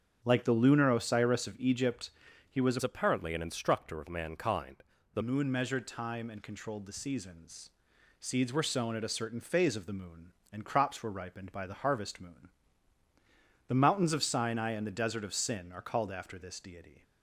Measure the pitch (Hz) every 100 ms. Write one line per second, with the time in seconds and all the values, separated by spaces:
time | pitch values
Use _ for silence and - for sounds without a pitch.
0 | _ _ 120 120 123 113 127 147 139 117
1 | - 120 120 123 - 98 127 123 127 117
2 | - _ - - _ 135 127 123 127 -
3 | 208 117 82 82 82 - - 143 - 80
4 | 76 87 80 80 117 92 67 69 - _
5 | _ - 117 135 139 127 123 131 113 -
6 | 117 117 117 107 - 104 - 107 98 -
7 | 143 131 92 82 80 - - _ _ _
8 | _ _ - 127 127 139 151 135 117 113
9 | 107 - 113 117 - 170 175 107 92 98
10 | 90 82 82 _ _ 104 104 143 139 -
11 | 113 95 92 98 95 101 92 101 135 131
12 | 98 - 90 71 90 _ _ _ _ _
13 | _ _ _ _ _ _ _ 131 143 202
14 | 170 151 - 131 117 113 110 107 107 95
15 | 117 107 101 - - 107 87 90 - 123
16 | 104 92 - 92 90 - 98 87 78 71
17 | _ _